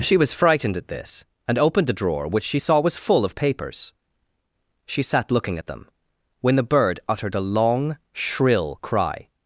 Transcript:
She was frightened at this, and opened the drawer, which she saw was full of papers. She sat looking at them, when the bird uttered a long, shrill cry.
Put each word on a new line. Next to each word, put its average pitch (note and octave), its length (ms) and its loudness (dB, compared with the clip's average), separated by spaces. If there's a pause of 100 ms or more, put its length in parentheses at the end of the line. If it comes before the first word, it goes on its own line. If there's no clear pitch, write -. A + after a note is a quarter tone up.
She F#3 160 4
was D3+ 160 2
frightened D3 440 2
at E2+ 100 -10
this, - 380 -8 (200)
and A#2+ 120 0
opened D#3+ 280 2
the B2 60 0
drawer, E2 340 -2
which G2+ 180 0
she - 140 -2
saw D3+ 240 4
was - 160 0
full D3 280 2
of F2+ 100 -4
papers. - 580 -4 (920)
She - 160 -2
sat C3+ 280 0
looking A2 280 0
at D#2+ 100 -10
them, B1 220 -14 (520)
when B2+ 160 2
the C3 60 2
bird A#2 460 0
uttered G#2 260 -4
a G2+ 60 0
long, A#2 560 0 (160)
shrill G2+ 680 0
cry. F2+ 460 -2 (160)